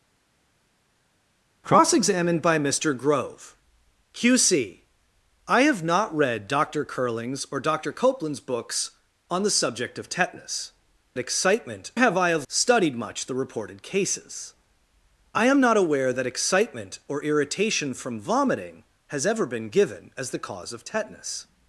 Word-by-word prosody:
Cross 325 +2 +7
examined 175 - +2
by 165 -2 +4
Mister 145 +2 +1
GROVE, 140 +4 -2 0.6
Q 245 +2 +4
C: 365 - +3 0.6
I 245 - +5
have 285 - +3
not 170 +2 +1
read 120 -9 0
Doctor 150 +3 -1
Curling's 125 +1 -5
or 140 - -4
Doctor 155 +1 -2
Copeland's 195 - -1
books - - -4 0.4
on 175 +1 -1
the 210 - +1
subject - - 0
of - - -11
tetanus; - - -3 0.4
excitement 205 +5 -1
have 245 -5 +4
I 180 -1 +3
of 160 -6 0
studied 230 - +3
much 120 - -6
the 130 - -7
reported 100 -7 -7
cases. 195 -1 -3 0.8
I - - +4
am 275 +2 +6
not 240 -4 +5
aware 145 -10 +2
that 130 0 -3
excitement 125 - -1
or 145 0 -5
irritation 150 - 0
from 120 -3 -9
vomiting 105 - -2 0.2
has 150 +4 -3
ever 220 0 +1
been 115 -3 -7
given 200 - 0
as - - -6
the - - -6
cause - - -10
of - - -14
tetanus. - - -7
155 Hz, 140 wpm, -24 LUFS, 130-210 Hz, 0.8 s, Cross